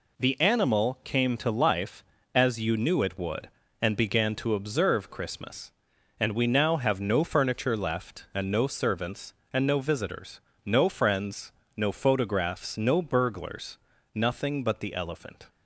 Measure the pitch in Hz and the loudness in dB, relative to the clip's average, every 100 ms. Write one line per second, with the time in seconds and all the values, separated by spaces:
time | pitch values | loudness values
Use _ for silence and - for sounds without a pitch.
0 | _ _ 127 - 175 240 160 107 113 135 | _ _ 0 4 4 4 4 4 2 -2
1 | - 135 127 120 120 110 151 87 98 - | -2 0 0 0 -2 2 2 2 -4 -10
2 | _ _ _ 127 127 110 110 113 127 175 | _ _ _ 4 4 2 0 2 2 2
3 | 95 92 85 78 - _ _ _ 113 107 | 0 -2 -6 -6 -10 _ _ _ 0 0
4 | 107 117 107 107 117 104 104 113 185 117 | 2 2 0 -2 -2 -2 -2 -2 0 0
5 | - - 85 - - - - _ _ _ | -4 -10 -8 -8 -14 -14 -18 _ _ _
6 | _ _ 107 107 120 131 156 160 120 98 | _ _ -2 0 2 2 2 2 0 0
7 | 101 120 165 147 135 123 131 110 87 85 | 2 0 2 2 2 0 -2 -2 -2 -4
8 | - - - 98 95 104 135 - 123 92 | -8 -20 -8 -4 0 0 0 0 -2 0
9 | 90 101 - _ _ 135 135 143 135 143 | -4 -8 -16 _ _ -2 0 0 0 -2
10 | 104 - - - _ _ - 117 185 - | -2 -6 -14 -20 _ _ 0 2 2 2
11 | 113 98 101 - - _ _ - 104 - | 2 2 -2 -8 -14 _ _ -2 -2 2
12 | 135 131 107 101 87 90 - - 110 165 | 2 2 2 0 -2 -6 -10 -2 2 0
13 | 160 127 123 95 80 - - - _ _ | 2 0 0 -2 -10 -10 -14 -18 _ _
14 | _ 110 117 - 143 143 117 104 107 - | _ -2 -2 0 -4 -2 -2 -2 -4 -6
15 | 85 82 - - - _ | -6 -8 -14 -20 -20 _